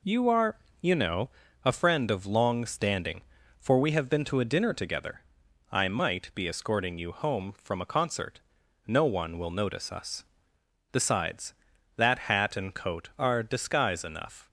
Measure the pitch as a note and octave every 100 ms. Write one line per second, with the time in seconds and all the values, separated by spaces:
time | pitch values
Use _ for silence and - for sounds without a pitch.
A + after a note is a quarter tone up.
0 | F#3 A#3 B3 A3+ A3 - _ _ E3+ F3
1 | F#2 F2 A#2 - - _ C3 - F3 D#3+
2 | A2+ G2+ G2 A2 A#2+ A#2+ A#2 - G#2 G2
3 | E2 E2 - - - _ - C3 D3+ D#3
4 | C3 D3+ D3 C3+ A#2 D#3 A3+ - E2+ D2
5 | D#2+ - _ _ _ _ _ F#2+ F#2+ G#2+
6 | E3+ F2+ - - F2 - - G#2+ F#2 E2+
7 | E2+ - D3+ A#2+ F#2+ - - F#2+ F2+ D3+
8 | E3+ - - - _ _ _ _ - B2
9 | D#3 F#2 E2 E2+ E2+ F2+ G#2 - - -
10 | - - - _ _ _ _ _ _ B2+
11 | - G#2 E2 E2 - _ _ _ _ -
12 | A#2 B2+ - G#2 G#2 G#2 F#2+ - F#2+ E2+
13 | - - C3 A#2+ A2+ B2+ - D3+ A#2 F2
14 | E2 D#2+ D#2 - -